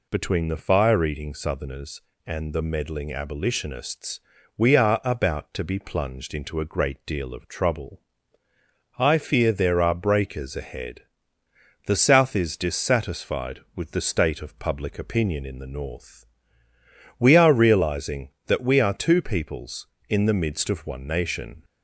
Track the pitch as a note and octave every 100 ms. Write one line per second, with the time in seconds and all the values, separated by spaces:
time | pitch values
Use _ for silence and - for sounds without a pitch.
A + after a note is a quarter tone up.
0 | _ G2 - F2+ D#2+ D2+ - F#2+ A2+ G#2
1 | D#2+ D2 D2+ C#2+ D#2+ C#2 C#2+ C2+ C#2+ -
2 | _ _ - D#2+ D#2 D#2+ D#2+ D#2 D2+ D#2
3 | D2 C2+ C#2+ D2 G2+ A#2 D2+ B1+ - -
4 | - - _ _ _ - A#2+ C#3 A2 A2
5 | B2+ A#2+ F#2 D2+ - - E2 F#2+ - D#2+
6 | C#2 C2 - D2+ C#2 D#2+ D2+ E2+ C#2+ C2+
7 | - D2 C2 A#1+ _ - F2+ D#2+ C2+ -
8 | _ _ _ _ _ _ _ _ _ -
9 | C3 D#3 - C3 A2+ G2 F2+ F2 F2 E2+
10 | G2 G#2 G2+ - C2+ - - C2+ B1 A#1+
11 | _ _ _ _ _ _ _ _ - G2+
12 | - C3+ C3 G2+ E2 - F2+ - - B2
13 | G2+ E2+ - C#2+ B1+ - _ - E2 F2+
14 | - - E2+ D2+ D#2 _ - C#2+ D2 -
15 | - A#2 G#2+ D2+ C2+ C2 C2 C#2 C#2 B1
16 | - - _ _ _ _ _ _ _ -
17 | - _ B2 E3 E3 B2 A2+ G2+ D#2+ D2
18 | C#2+ C#2 C2 _ - G2+ A#2+ C3+ G#2 G2
19 | - F3 - F#2+ D#2 C2 B1 - - _
20 | _ G#2 G#2 G2+ D#2+ D2+ - G#2 - C2
21 | C2+ E2 F2 - A#1 G#1+ _ _